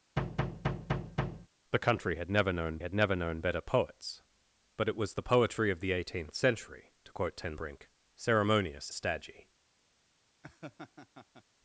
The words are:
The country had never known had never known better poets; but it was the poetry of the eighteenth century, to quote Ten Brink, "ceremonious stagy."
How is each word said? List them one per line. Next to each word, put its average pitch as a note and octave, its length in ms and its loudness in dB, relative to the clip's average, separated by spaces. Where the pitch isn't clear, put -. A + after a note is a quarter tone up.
The B2 80 2
country G2 360 2
had E2+ 160 -6
never G2 220 6
known D#2+ 260 0
had F2 160 -6
never G2+ 220 4
known E2 260 -2
better E2+ 200 0
poets; - 600 -2
but G#2+ 100 0
it A2 80 -2
was G#2 200 -2
the G#2 80 -4
poetry A2+ 480 4
of F2 80 -2
the F#2 140 -2
eighteenth F2 420 -4
century, - 580 -2
to - 60 -20
quote F2+ 240 -2
Ten D#2+ 200 -6
Brink, D2+ 360 -10
"ceremonious G#2 760 2
stagy." - 560 -6